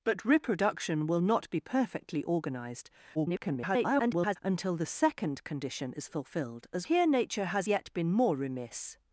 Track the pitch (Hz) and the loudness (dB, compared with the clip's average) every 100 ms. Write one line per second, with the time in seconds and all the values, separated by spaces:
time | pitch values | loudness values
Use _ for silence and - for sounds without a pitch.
0 | - 175 214 302 - 175 196 - - 156 | 0 0 4 4 4 2 2 0 -2 0
1 | 156 170 180 226 - 160 - 262 233 - | 2 2 4 2 0 -6 0 0 0 -4
2 | - 147 - 170 151 127 120 120 - - | -4 -4 0 -2 0 -6 -6 -10 -14 -20
3 | - 156 156 180 196 131 120 196 226 277 | -6 -2 0 -2 -2 -2 0 0 2 2
4 | 240 170 185 190 190 185 190 165 160 - | 2 2 0 0 -2 -2 -2 -2 -4 2
5 | 311 - 170 139 - 147 135 - 131 147 | 0 2 -4 -4 -6 -6 -6 -6 -6 -8
6 | - 160 131 170 123 117 - 185 180 339 | -6 -6 -4 -6 -6 -8 -8 -8 0 2
7 | 339 262 - - 190 196 190 202 - 175 | 4 4 2 -2 -2 -2 0 -2 -2 -2
8 | 170 202 247 139 135 127 120 - - - | 0 4 2 2 -2 -4 -8 -12 -14 -16
9 | _ | _